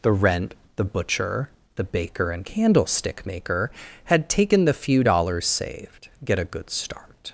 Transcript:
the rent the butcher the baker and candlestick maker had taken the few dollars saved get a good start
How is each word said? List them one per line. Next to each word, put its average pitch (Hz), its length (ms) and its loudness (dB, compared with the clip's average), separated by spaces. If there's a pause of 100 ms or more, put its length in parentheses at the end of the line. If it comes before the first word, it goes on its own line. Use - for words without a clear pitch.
the 113 100 4
rent 98 440 2 (200)
the 107 80 -2
butcher 101 640 -4 (260)
the 101 80 -4
baker 87 480 -4
and 85 140 -8
candlestick - 840 0
maker 90 460 -4 (340)
had 165 240 2
taken 202 360 4
the 147 80 4
few 131 300 2
dollars 87 460 2
saved - 640 -6 (160)
get 104 140 0
a 104 60 -2
good - 260 -10
start - 440 -10 (180)